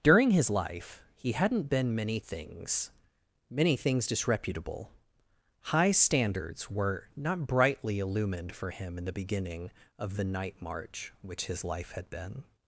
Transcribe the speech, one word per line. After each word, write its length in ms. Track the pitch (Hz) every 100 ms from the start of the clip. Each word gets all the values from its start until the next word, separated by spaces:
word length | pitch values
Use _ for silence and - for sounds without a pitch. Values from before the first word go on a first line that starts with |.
During 280 | 156 190 262
his 180 | 185 139
life 540 | 101 85 87 - - -
he 180 | _ 127
hadn't 360 | 110 196 240 156
been 240 | 131 127
many 240 | 113 107 113
things 760 | - 80 76 90 92 - - - _ _ _ _ _
many 260 | 127 170 135
things 300 | 139 127 -
disreputable; 800 | 113 - 110 - 85 85 - - - _ _ _ _ _ _
high 320 | - 160 190
standards 800 | 196 - 139 107 95 80 - -
were 380 | 101 98 95 -
not 300 | - 147 185
brightly 540 | 139 127 131 - 117 101
illumined 540 | 95 104 104 90 87
for 180 | - 92
him 280 | - 92 87
in 60 |
the 80 | 87
beginning 600 | 92 95 101 90 85 87 - - -
of 160 | 101
the 80 | 101
night 320 | 98 95 95 -
march 520 | 82 82 - - - -
which 260 | 95 87 -
his 180 | 87
life 260 | 87 85 85
had 160 | - 87
been. 360 | 85 92 123 - _